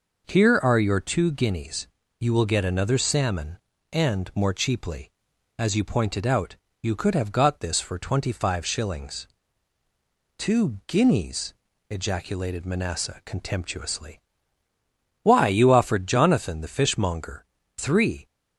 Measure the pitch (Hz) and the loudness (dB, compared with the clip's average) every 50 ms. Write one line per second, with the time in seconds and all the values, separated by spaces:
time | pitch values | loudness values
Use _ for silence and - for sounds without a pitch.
0 | _ _ _ _ _ - - 180 208 233 240 - - 127 120 117 107 101 101 95 | _ _ _ _ _ 0 4 6 6 6 6 4 4 4 4 4 4 4 2 0
1 | - - - 170 170 170 147 - 131 110 92 80 73 - - - - _ _ _ | 0 0 0 2 2 0 2 0 0 0 0 -4 -6 -10 -10 -10 -10 _ _ _
2 | _ _ _ _ 117 117 117 117 117 104 113 104 92 92 92 95 101 104 131 127 | _ _ _ _ -2 0 2 2 2 4 2 2 2 2 0 0 2 2 0 0
3 | - - - 147 135 123 98 82 78 78 87 - _ _ _ _ _ _ - 160 | 0 0 0 0 0 0 -2 -4 -6 -10 -12 -16 _ _ _ _ _ _ -2 0
4 | 165 135 104 95 92 - - 101 101 98 95 - - 139 127 107 - 90 78 71 | 0 0 0 -2 -4 -4 -2 0 0 0 0 -2 -2 -2 -2 -4 -4 -8 -8 -8
5 | 73 _ _ _ _ _ _ _ _ _ _ - 117 110 98 107 98 - - 123 | -12 _ _ _ _ _ _ _ _ _ _ -4 -2 0 0 0 -2 0 0 0
6 | 113 104 - 104 95 123 131 113 85 - - _ _ _ _ _ - 113 107 - | 0 0 -2 -4 -2 0 0 0 -2 -4 -14 _ _ _ _ _ -4 -4 -4 0
7 | - 202 202 160 113 104 101 - 135 147 - _ - 85 80 - - - 92 87 | 0 0 0 0 -2 -2 0 2 2 2 2 _ -8 -4 -4 -6 -6 -6 -10 -10
8 | - - 135 135 - 131 113 - - 98 90 87 80 - - - 113 101 87 73 | -4 -2 -2 -2 -2 -4 -4 -2 -2 -2 -2 -2 -4 -6 -4 -4 -4 -4 -6 -8
9 | 69 67 - - - _ _ _ _ _ _ _ _ _ _ _ _ _ _ _ | -10 -12 -12 -14 -14 _ _ _ _ _ _ _ _ _ _ _ _ _ _ _
10 | _ _ _ _ _ _ _ - - - 214 233 220 147 107 98 _ - - 190 | _ _ _ _ _ _ _ -6 -2 0 2 2 0 0 -2 -8 _ -2 2 4
11 | 247 254 180 107 69 64 - - - - _ _ _ _ _ _ _ _ 107 98 | 4 4 4 2 0 -4 -8 -10 -10 -10 _ _ _ _ _ _ _ _ -8 -6
12 | - 104 92 90 - - 101 90 92 92 90 87 87 92 92 90 90 90 82 - | -4 -4 -4 -4 -4 -6 -6 -6 -4 -6 -6 -6 -6 -4 -4 -4 -4 -4 -4 -6
13 | - - - - _ - - 92 - - 104 92 85 - - - - - - - | -6 -8 -10 -16 _ -10 -10 -8 -6 -6 -6 -6 -6 -8 -10 -10 -8 -10 -10 -10
14 | - - - _ _ _ _ _ _ _ _ _ _ _ _ _ _ _ _ _ | -12 -18 -20 _ _ _ _ _ _ _ _ _ _ _ _ _ _ _ _ _
15 | _ _ _ _ _ 202 247 247 147 107 98 104 123 127 127 123 - - 113 101 | _ _ _ _ _ 6 6 6 6 4 4 6 6 8 8 6 4 2 -2 -2
16 | 92 90 - 123 147 180 170 113 - - 85 80 78 - - - 139 - - - | -2 0 2 4 4 4 4 2 0 -6 -8 -8 -8 -8 -2 -2 0 0 0 0
17 | 101 90 85 82 - - - - _ _ _ _ _ _ _ - - 127 151 214 | 0 0 -2 -4 -8 -12 -14 -16 _ _ _ _ _ _ _ -8 -4 0 2 2
18 | 226 135 80 71 - _ _ _ _ _ _ | 2 0 -2 -6 -16 _ _ _ _ _ _